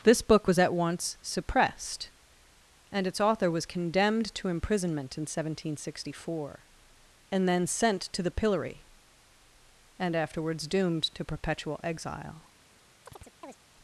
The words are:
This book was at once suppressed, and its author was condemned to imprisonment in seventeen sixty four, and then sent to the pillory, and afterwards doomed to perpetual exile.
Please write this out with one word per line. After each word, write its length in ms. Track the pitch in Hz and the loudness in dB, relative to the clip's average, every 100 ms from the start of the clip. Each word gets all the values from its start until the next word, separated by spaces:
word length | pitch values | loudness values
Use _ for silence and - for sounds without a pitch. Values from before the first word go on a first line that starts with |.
This 200 | 214 247 | 8 6
book 260 | - 214 - | 8 6 8
was 120 | 175 | 4
at 140 | 180 | 4
once 440 | 175 170 175 - - | 4 0 -2 -6 -8
suppressed, 880 | - - - 262 196 - - - - - - - - - - - - | -6 -6 0 2 2 0 -12 -10 -12 -16 -20 -20 -20 -20 -20 -20 -6
and 120 | 202 | -2
its 140 | 185 - | -2 2
author 320 | 208 220 180 | 2 4 2
was 140 | 165 | 0
condemned 680 | - 180 170 180 208 220 214 | -4 -4 0 4 4 2 -2
to 120 | - 190 | -4 -2
imprisonment 720 | 170 - 214 180 151 131 - | -2 0 0 0 -2 -4 -8
in 100 | 151 | -6
seventeen 480 | - 156 151 156 | -4 -4 -4 -6
sixty 440 | 147 - - 147 - | -6 -8 -10 -12 -10
four, 440 | - 165 143 - - - - - - - _ | -6 -6 -6 -12 -20 -20 -20 -20 -20 -20 _
and 160 | 190 185 | 0 2
then 180 | 180 175 | 2 0
sent 360 | - 226 226 | 2 2 2
to 200 | - - | -4 -4
the 80 | 175 | -2
pillory, 540 | - 220 180 123 - - - _ _ _ _ - _ - _ _ - | 0 0 0 -4 -10 -20 -20 _ _ _ _ -20 _ -20 _ _ -6
and 160 | 180 | -2
afterwards 540 | 165 151 - 160 160 151 | 0 -2 -4 -4 -4 -2
doomed 340 | 190 185 165 - | 2 2 0 -2
to 100 | - | -4
perpetual 560 | 160 156 170 151 156 143 | -8 -4 -4 -4 -4 -6
exile. 600 | 170 160 - - 147 156 - - - - - - - - - - 294 - _ - | -6 -6 -8 -10 -10 -14 -20 -20 -20 -20 -20 -20 -20 -20 -20 -18 -20 -20 _ -20